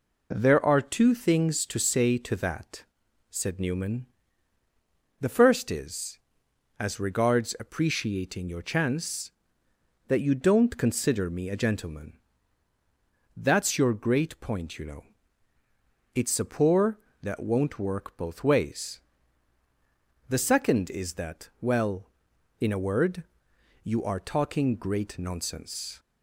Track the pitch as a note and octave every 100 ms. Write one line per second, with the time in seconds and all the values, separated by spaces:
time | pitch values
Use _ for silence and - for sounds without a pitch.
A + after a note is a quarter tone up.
0 | _ _ _ A2+ B2+ C#3+ - C#3+ - -
1 | A#3 A#3 - E3 D#3+ D3+ - - - C3
2 | B2 B2 - G2 F#2 D#2 - - - _
3 | _ _ _ - G2+ F2+ F#2 F2+ G2 A#2+
4 | B2+ _ _ _ _ _ _ _ _ _
5 | _ _ C3+ - B3 A#3 - D#2 C#2 -
6 | - - _ _ _ _ _ _ G2+ -
7 | G2 F#2 A#2 A#2+ A2+ - - - D#3+ -
8 | A2+ F#2+ F#2 F#2+ F2+ E2+ - D#3+ D3 D3
9 | - - - _ _ _ _ _ _ _
10 | _ C3 C#3+ C3+ F#3+ G#3+ A#3 - A#2+ -
11 | - A2 F2+ F2 F#2 G2+ A#2 G#2 F2 D2+
12 | D#2 - _ _ _ _ _ _ _ _
13 | _ _ _ - A2+ F#3 - - C3 G#2+
14 | A2+ C3 D#3+ - - G2+ D#2+ - D2+ D2
15 | - _ _ _ _ _ _ _ _ _
16 | _ B2+ A#2+ - G2+ - D3+ F3+ G#3 G#3+
17 | _ _ G2+ - G#2 A#2+ D3 - G2 G2
18 | - - E2+ - C3+ C#3 D2+ - - -
19 | _ _ _ _ _ _ _ _ _ _
20 | _ _ - B2+ - C4 B3 B2+ F2+ F#2+
21 | F2 - E2 - - _ A#2+ A#2+ G#2+ F#2+
22 | - _ _ _ _ _ A2+ G2 F#2+ G#2
23 | F3+ F3+ - _ _ _ _ _ - A2+
24 | - F#2+ - D3+ D3 D#3 C3 A2+ F#2+ G#2
25 | G#2 - F2+ F2 - D#2+ D#2 - - -
26 | _ _